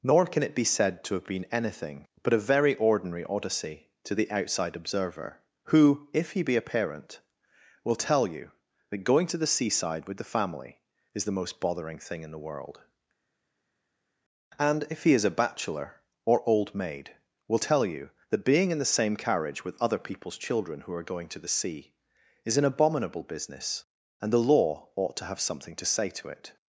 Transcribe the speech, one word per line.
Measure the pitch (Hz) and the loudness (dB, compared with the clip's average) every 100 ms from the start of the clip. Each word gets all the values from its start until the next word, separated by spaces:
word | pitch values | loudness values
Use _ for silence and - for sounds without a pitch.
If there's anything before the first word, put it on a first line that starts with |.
Nor | 127 156 | 6 4
can | 175 156 | 4 0
it | 135 | 0
be | - | 0
said | 113 - 101 90 | 0 2 0 0
to | - | -4
have | 95 | -4
been | - 95 90 | -4 -6 -4
anything | 117 113 - 76 71 - _ | -4 -4 -6 -10 -10 -18 _
but | - | 2
a | 113 | 2
very | 104 139 143 | 4 4 4
ordinary | - 110 104 92 85 | 4 4 4 0 -6
Odyssey | - 101 98 - 80 78 _ _ | -4 -4 -2 -6 -6 -12 _ _
to | - | -4
the | 104 - | -2 0
outside | 104 - - 87 | -2 -2 -2 -4
observer | 85 - 101 92 82 55 - _ _ | -4 -4 -2 -2 -6 -12 -14 _ _
who, | - 156 147 143 - | 4 8 8 6 -2
if | 151 170 | -2 -2
he | 196 | -2
be | 143 | 2
a | 120 | 0
parent, | - 120 90 73 - - _ _ _ _ - _ | 2 -2 -2 -4 -12 -20 _ _ _ _ -20 _
will | 117 | -2
tell | 117 - 147 | -2 2 2
you | 107 76 69 _ _ _ _ | 2 -2 -14 _ _ _ _
that | 101 | -4
going | 95 139 175 | 2 2 2
to | 170 | -2
the | 160 | 0
seaside | - 117 - 85 80 95 | 0 0 0 -2 -4 -6
with | 95 | -10
the | |
family | - 113 98 73 62 - _ _ _ | -4 -2 -2 -4 -12 -18 _ _ _
is | 107 | -6
the | 104 | -2
most | 95 90 - | -2 -4 -2
bothering | 90 87 80 80 | -2 -2 -6 -10
thing | - 85 | -10 -10
in | 78 | -8
the | 78 | -10
world, | 76 71 65 - _ _ _ _ _ _ _ _ _ _ _ _ _ _ _ _ _ - | -10 -10 -10 -16 _ _ _ _ _ _ _ _ _ _ _ _ _ _ _ _ _ -2
and | 147 151 - | 0 0 -2
if | 160 | 0
he | 170 | 4
is | 127 | 6
a | 101 | 4
bachelor | 85 117 - - 76 71 - _ _ - | 2 -2 -2 -6 -6 -8 -14 _ _ 2
or | 117 120 | 2 4
old | 110 101 | 2 2
maid | 101 90 71 69 - _ _ - | -4 -6 -8 -14 -20 _ _ -2
will | 113 | -2
tell | - 151 | 2 2
you | 107 73 69 _ _ | 2 -4 -12 _ _
that | 101 | -2
being | 110 151 190 | 2 4 2
in | 160 | 0
the | |
same | 135 - 110 104 | 0 0 0 0
carriage | - 95 78 69 | 0 0 -2 -6
with | 92 - | -10 -2
other | 117 107 | 0 0
people's | - 95 90 - | -4 -10 -10 -10
children | - 120 87 73 | -2 -2 -2 -10
who | - | -8
are | 87 | -8
going | 85 87 85 | -6 -8 -8
to | - | -10
the | 85 | -6
sea | - 95 76 - _ _ _ _ _ | -4 -4 -8 -14 _ _ _ _ _
is | - 117 | 0 2
an | |
abominable | 143 127 156 156 92 85 | 2 4 2 4 -2 -6
business | 76 78 - 67 - - _ _ _ _ | -8 -8 -8 -10 -8 -10 _ _ _ _
and | 107 | 2
the | 120 | 4
Law | 120 143 85 76 - | 6 6 4 -2 -8
ought | - 95 - | -4 -4 -4
to | |
have | - 95 | -10 -6
something | - 73 - | -6 -6 -10
to | 82 | -8
say | - - 95 | -2 -2 -2
to | - 76 | -6 -12
it. | 71 - _ _ | -14 -16 _ _